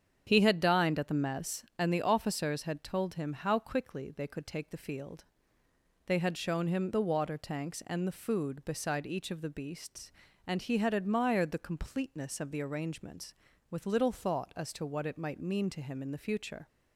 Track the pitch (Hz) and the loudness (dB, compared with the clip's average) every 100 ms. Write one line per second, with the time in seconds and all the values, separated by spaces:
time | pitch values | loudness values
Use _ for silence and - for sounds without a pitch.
0 | _ _ - 208 208 175 175 180 170 151 | _ _ 4 8 8 6 6 6 6 4
1 | 147 151 139 135 165 - - - 170 175 | 2 2 2 -2 -6 -8 -10 0 2 4
2 | - 214 214 - 156 147 - 151 - 185 | 4 4 4 0 0 0 -2 -6 -2 -2
3 | 185 170 147 143 190 226 - 262 - 139 | -2 -2 -4 -2 0 0 2 -2 -2 -8
4 | 143 147 143 - - 156 151 160 - 135 | -8 -6 -6 -6 -6 -6 -6 -10 -8 -8
5 | 139 160 - _ _ _ _ _ _ _ | -8 -14 -18 _ _ _ _ _ _ _
6 | - 180 180 170 - 170 170 185 185 220 | 0 4 4 0 0 2 2 2 2 2
7 | 196 156 151 156 - 147 147 - - 170 | 4 2 2 -4 -4 -4 -4 -8 -4 -2
8 | 185 - - 214 143 139 - 151 165 147 | -2 -2 0 0 0 -4 -6 -4 -2 -2
9 | 143 180 - 170 156 147 139 170 - - | -2 -6 -6 -6 -6 -6 -8 -10 -12 -16
10 | - - - _ - 185 - 233 220 208 | -18 -20 -20 _ -4 -4 2 2 4 2
11 | 190 226 247 214 165 160 - 165 - 269 | 2 2 4 4 2 -2 -4 -4 -2 -4
12 | 269 156 135 - 143 147 143 147 165 156 | -4 -6 -6 -4 -4 -4 -2 -2 -4 -4
13 | - - - _ _ _ _ 170 196 220 | -10 -12 -14 _ _ _ _ -6 0 2
14 | 254 - 196 147 - - 160 - 151 143 | 2 2 0 0 -2 -8 -8 -4 -4 -2
15 | 151 - 156 - 170 202 196 - 135 135 | -4 -4 -6 -4 -2 0 0 -2 -6 -6
16 | 135 143 - 214 - - - _ _ | -4 -6 -2 -4 -4 -10 -14 _ _